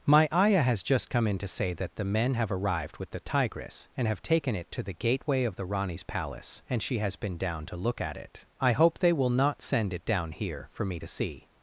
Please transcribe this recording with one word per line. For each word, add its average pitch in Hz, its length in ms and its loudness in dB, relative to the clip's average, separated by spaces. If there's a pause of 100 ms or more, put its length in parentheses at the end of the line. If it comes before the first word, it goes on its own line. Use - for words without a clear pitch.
My 151 280 6
ayah 190 300 4
has 120 180 2
just - 300 0
come 117 160 2
in 101 100 2
to 98 100 -4
say 92 260 -2
that 87 220 -4
the 104 80 -2
men 110 300 2
have 113 180 0
arrived 92 460 -2
with - 140 -6
the 90 80 -6
tigress - 760 -4
and 123 120 0
have 107 140 0
taken 156 340 2
it 87 160 -6
to - 100 -4
the 95 120 -4
gateway 131 500 0
of 107 140 -2
the 98 80 -4
Rani's 95 380 -2
palace - 680 -6
and 120 120 0
she - 160 -2
has 104 180 0
been 95 220 -4
down 82 300 -4
to 87 100 -8
look 104 240 -2
at 78 160 -4
it. - 300 -16 (140)
I 127 120 4
hope 156 260 4
they 175 140 4
will 135 180 2
not 135 300 2
send 107 320 0
it 87 140 -6
down 87 260 0
here 80 400 -6
for 107 140 -4
me 90 140 -4
to - 80 -8
see 82 420 -4 (140)